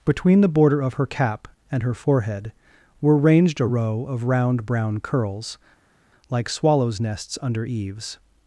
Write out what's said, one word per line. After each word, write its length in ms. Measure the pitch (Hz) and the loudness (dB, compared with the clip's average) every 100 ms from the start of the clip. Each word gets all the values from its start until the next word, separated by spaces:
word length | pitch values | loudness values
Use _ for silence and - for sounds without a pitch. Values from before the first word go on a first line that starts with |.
Between 380 | - 143 180 196 | -2 0 4 6
the 60 | 196 | 4
border 340 | 156 151 143 | 4 4 4
of 140 | 131 | -2
her 100 | - | -2
cap 420 | 131 - 123 107 - _ _ | -6 -2 -2 -2 -14 _ _
and 120 | 131 | -4
her 100 | 123 | -4
forehead 580 | 117 - 139 107 101 107 _ _ _ _ _ | -2 0 0 0 -8 -10 _ _ _ _ _
were 160 | 147 151 | 2 4
ranged 440 | 156 160 175 147 | 6 6 4 2
a 60 | 156 | 0
row 400 | 120 113 110 139 | 0 -2 -4 -6
of 180 | 127 | -6
round 420 | 120 127 123 123 107 | -2 0 2 0 -2
brown 360 | 117 110 107 | -4 -2 -4
curls, 560 | - 139 104 101 117 - _ _ _ _ _ _ _ | -4 -2 -2 -6 -12 -16 _ _ _ _ _ _ _
like 180 | 123 113 | -6 -4
swallows' 520 | - 156 151 120 104 | -2 2 2 0 -2
nests 400 | 113 104 - - | -6 -6 -12 -8
under 240 | 135 113 113 | -6 -6 -6
eaves. 540 | 117 98 104 - - _ _ | -6 -8 -10 -16 -18 _ _